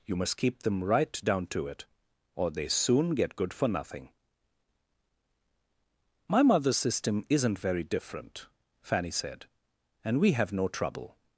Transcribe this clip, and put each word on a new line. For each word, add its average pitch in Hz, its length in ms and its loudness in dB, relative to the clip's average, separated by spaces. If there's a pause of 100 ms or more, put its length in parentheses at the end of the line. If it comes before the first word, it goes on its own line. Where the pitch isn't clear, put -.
You 95 100 -4
must 90 220 -2
keep - 260 -2
them 98 200 0
right 117 400 0
down 98 240 0
to 76 200 -4
it, - 180 -12 (500)
or 87 140 -2
they 76 180 -6
soon 147 480 2
get 104 200 -2
good 92 180 -4
for - 140 -2
nothing." 71 420 -6 (2250)
"My 208 140 4
mother's 160 360 6
system 107 520 -2
isn't 127 300 2
very 90 240 0
different," - 640 -6 (340)
Fanny 90 300 -2
said - 340 -8 (580)
"and 113 160 0
we 196 120 6
have 113 200 0
no 95 160 0
trouble." - 520 -6 (180)